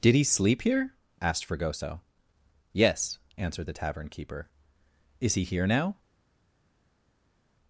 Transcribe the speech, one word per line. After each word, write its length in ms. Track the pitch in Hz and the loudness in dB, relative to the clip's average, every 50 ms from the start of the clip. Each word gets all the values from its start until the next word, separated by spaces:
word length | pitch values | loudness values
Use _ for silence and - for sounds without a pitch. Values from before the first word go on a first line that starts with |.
"Did 140 | - 117 120 | 6 6 6
he 80 | 143 143 | 6 4
sleep 400 | - - - 98 104 127 - - | 2 2 2 4 2 2 2 2
here?" 320 | 220 262 269 269 262 - _ _ _ _ _ | 0 0 0 -2 -4 -8 _ _ _ _ _
asked 240 | 87 85 82 - - | -4 -2 -2 -4 -6
Fragoso. 560 | - 87 76 85 78 76 - 78 73 82 85 _ _ _ _ _ _ _ _ _ _ _ _ _ _ | -6 -4 -4 -4 -4 -4 -6 -8 -8 -10 -12 _ _ _ _ _ _ _ _ _ _ _ _ _ _
"Yes," 460 | - 92 110 104 - - - - - - _ _ _ | 2 2 4 4 2 0 -8 -10 -10 -16 _ _ _
answered 320 | - 92 85 - - 82 | -6 -6 -6 -4 -6 -8
the 80 | 80 | -8
tavern 380 | 80 - - 76 76 78 76 76 | -8 -6 -6 -6 -6 -6 -12 -12
keeper. 400 | - - 73 - 71 71 - _ _ _ _ _ _ _ _ _ _ _ _ _ _ _ | -12 -12 -12 -10 -10 -12 -12 _ _ _ _ _ _ _ _ _ _ _ _ _ _ _
"Is 140 | 131 110 - | -2 0 0
he 100 | 101 90 | 0 0
here 220 | - 95 87 90 | 0 0 0 2
now?" 300 | 95 113 135 160 190 202 _ _ _ _ _ _ _ _ _ _ _ _ _ _ _ _ _ _ _ _ _ _ _ _ _ _ _ _ _ _ _ _ _ _ | 2 2 2 0 -2 -6 _ _ _ _ _ _ _ _ _ _ _ _ _ _ _ _ _ _ _ _ _ _ _ _ _ _ _ _ _ _ _ _ _ _